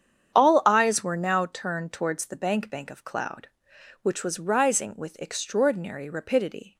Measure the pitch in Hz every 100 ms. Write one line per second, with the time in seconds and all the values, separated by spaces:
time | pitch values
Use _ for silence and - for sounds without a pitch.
0 | _ _ _ 240 285 320 208 214 226 220
1 | 180 170 185 185 175 - 180 170 165 -
2 | 165 156 - - 180 214 208 143 139 143
3 | - 117 117 - - _ _ - - -
4 | 196 180 180 165 170 220 277 240 107 -
5 | 165 - - - - 208 277 208 165 139
6 | 143 160 - 254 190 - -